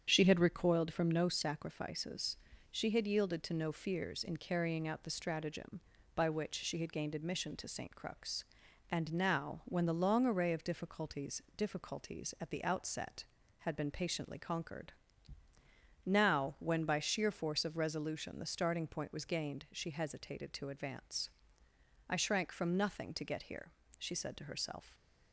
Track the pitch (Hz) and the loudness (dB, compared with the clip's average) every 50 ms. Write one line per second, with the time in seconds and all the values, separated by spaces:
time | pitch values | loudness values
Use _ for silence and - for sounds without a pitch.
0 | _ - - - 196 185 190 175 175 170 - - - 180 170 170 165 165 - - | _ 6 8 8 10 10 10 10 8 4 4 4 4 4 6 6 4 0 2 2
1 | 175 170 165 165 175 175 - - - 151 151 - - 156 - - - - 160 - | 4 4 6 4 4 4 2 0 0 -2 -2 -2 -6 -10 -8 -6 -8 -6 -6 -6
2 | - - - - - - - - - - - - - - - - - 220 208 233 | -6 -6 -6 -4 -4 -6 -6 -8 -14 -20 -20 -20 -20 -10 -4 -2 0 2 2 2
3 | 208 202 202 208 202 185 175 156 - - 175 160 160 156 151 - - - 185 165 | 2 4 4 4 4 2 0 -4 -2 -2 0 0 0 -2 -4 -4 -4 -2 -2 -2
4 | - 87 - - - - 170 - - - 180 175 170 165 160 160 160 156 160 - | -2 -4 -6 -6 -4 -4 -6 -6 -4 -2 0 0 2 2 0 0 -2 -2 -4 -6
5 | - 160 - - - 180 160 156 156 151 156 - - - - 180 - - - - | -6 -8 -8 -4 -4 -4 -4 -2 -4 -4 -6 -6 -10 -10 -12 -14 -14 -16 -20 -20
6 | - - - - 165 160 156 156 151 - - - - - - 165 165 165 - 156 | -20 -6 0 2 2 2 2 0 -2 -4 -6 -6 -4 -4 -2 -2 -4 -2 -2 -2
7 | 151 151 156 151 156 170 185 - - 196 185 - - - - - - - - - | -2 -2 -2 -4 -2 -2 -2 -2 -4 -6 -6 -8 -8 -8 -8 -8 -8 -10 -12 -10
8 | - - - - - - - - - _ - - - - - - - - 180 170 | -10 -10 -10 -8 -8 -6 -6 -6 -8 _ -20 -20 -20 -20 -20 -20 -6 -2 0 0
9 | 160 165 160 170 185 190 170 139 147 151 - 160 - - - 175 175 165 165 170 | 0 0 2 2 4 4 4 2 0 -4 -8 -8 -6 0 2 2 4 4 4 4
10 | 180 196 214 240 254 254 214 180 175 175 165 160 - - 165 - 175 - - - | 4 6 6 6 6 4 4 4 4 4 2 0 0 -4 -4 -4 -6 -10 -6 -8
11 | 160 - - 143 143 127 - - - - - - 214 202 - 180 - - 139 139 | -8 -6 -4 -6 -6 -4 -6 -8 -10 -12 -4 -4 -4 -2 -2 -6 -6 -6 -8 -8
12 | - - - - - - - - 165 - - - - 170 185 - - - - - | -8 -8 -10 -8 -6 -8 -6 -8 -6 -6 -4 -2 0 0 0 0 -2 -6 -6 -6
13 | - - - - - _ _ _ _ _ _ _ - 170 151 - 151 143 - - | -6 -6 -8 -14 -14 _ _ _ _ _ _ _ -4 -2 0 0 -2 -2 -2 -2
14 | 180 165 - - - - - 175 - - 170 165 165 - - - - - - _ | -2 -2 -2 -4 -6 -8 -10 -10 -4 -4 -4 -4 -4 -6 -10 -12 -12 -14 -18 _
15 | _ _ _ _ _ - - - - - - - _ - - - - - - - | _ _ _ _ _ -18 -18 -18 -18 -20 -20 -20 _ -20 -20 -20 -20 -20 -20 -8
16 | _ 185 190 208 214 196 165 143 135 143 143 - 165 160 165 165 160 156 151 147 | _ 2 4 6 6 6 6 4 2 0 -4 -4 0 0 2 2 4 2 2 2
17 | - - - - 214 214 - - 165 156 151 - - 160 156 160 156 156 156 156 | 2 0 0 2 2 0 0 0 -2 0 0 0 -2 -2 0 0 0 0 0 0
18 | 151 156 156 156 - - - - - - - - 180 170 170 170 160 - - 160 | -2 -2 -2 -4 -6 -8 -8 -6 -6 -6 -2 0 0 2 2 0 -2 -2 -4 -6
19 | 147 - - 156 143 - 180 165 151 143 143 139 - - - - - 170 139 160 | -6 -4 -4 -8 -4 -2 -2 -2 0 -2 -4 -6 -10 -10 -10 -6 -6 -6 -2 -2
20 | 165 143 - 135 - - 147 139 139 135 - - 143 139 139 - - 135 123 - | -2 -2 -4 -10 -8 -8 -8 -8 -8 -10 -8 -8 -6 -6 -6 -6 -6 -6 -6 -8
21 | - _ - - - - _ _ - - - _ - _ _ _ _ _ _ - | -12 _ -6 -6 -6 -6 _ _ -20 -20 -20 _ -20 _ _ _ _ _ _ -20
22 | - - 180 175 - - 214 190 170 - - - 180 170 175 190 202 196 - - | -6 -4 -2 0 2 2 2 2 2 -2 -2 -2 0 2 4 4 2 2 0 -6
23 | 117 87 - - 147 - 143 - - - - - - 165 - _ _ _ - _ | -10 -8 -6 -8 -4 -4 -4 -6 -4 -8 -10 -10 -10 -14 -20 _ _ _ -14 _
24 | - - 175 - - - - - 143 143 - - - - - - - - - _ | -8 -6 -6 -4 -4 -6 -8 -8 -10 -8 -4 -6 -4 -6 -6 -12 -12 -16 -20 _
25 | _ _ _ _ - _ | _ _ _ _ -20 _